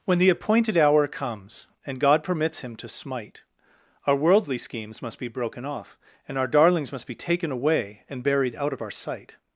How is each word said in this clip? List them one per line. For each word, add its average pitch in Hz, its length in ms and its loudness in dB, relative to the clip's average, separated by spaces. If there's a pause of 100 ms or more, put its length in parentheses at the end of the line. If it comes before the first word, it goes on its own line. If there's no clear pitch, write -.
When 180 120 2
the 180 120 6
appointed 220 480 2
hour 147 300 6
comes, 110 600 -8 (180)
and 135 140 -8
God 143 240 4
permits 160 380 -2
him 117 160 -10
to - 100 -12
smite, - 560 -10 (640)
our 143 80 4
worldly 156 420 4
schemes 110 420 -8
must 120 200 -10
be 127 80 -6
broken 120 360 -6
off, 131 320 -10 (320)
and 135 120 -4
our 131 80 0
darlings 151 440 4
must 131 140 -10
be 123 80 -8
taken 170 380 -4
away 123 580 -2
and 131 140 -8
buried 135 320 0
out 143 180 -4
of 123 80 -10
our 107 80 -6
sight. 117 460 -10 (200)